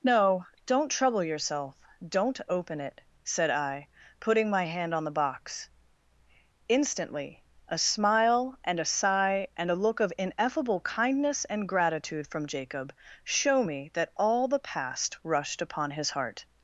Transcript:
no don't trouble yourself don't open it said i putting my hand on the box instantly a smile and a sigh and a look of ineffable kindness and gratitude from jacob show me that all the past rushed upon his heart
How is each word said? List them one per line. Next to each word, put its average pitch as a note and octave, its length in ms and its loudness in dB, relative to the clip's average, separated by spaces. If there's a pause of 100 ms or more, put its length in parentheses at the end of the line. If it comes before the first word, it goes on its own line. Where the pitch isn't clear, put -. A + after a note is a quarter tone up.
no G3 440 4 (180)
don't C4+ 240 2
trouble A#3 340 2
yourself D3+ 520 -4 (280)
don't G3 460 0
open E3+ 320 -4
it - 200 -10 (220)
said D#3+ 280 0
i C#3 360 -2 (320)
putting A3 300 2
my F#3+ 160 2
hand E3+ 300 -2
on D#3+ 80 0
the D3+ 80 -4
box C#3+ 580 -4 (960)
instantly E3+ 760 -2 (240)
a E3 100 -4
smile A3+ 880 2
and F3 160 0
a D#3 60 -2
sigh G3 720 2
and F3 140 -2
a F3 60 4
look G#3+ 240 0
of G3 180 2
ineffable A#3 600 0
kindness C#4 680 0
and G3+ 240 -4
gratitude D#3+ 580 0
from D3+ 200 -4
jacob C#3 440 -6 (320)
show C4+ 400 2
me D3 300 -4
that - 240 -2
all A#3 320 2
the C#4 120 2
past - 640 -6
rushed D3 380 -2
upon D3+ 300 -4
his D3 220 -4
heart B2+ 340 -6 (180)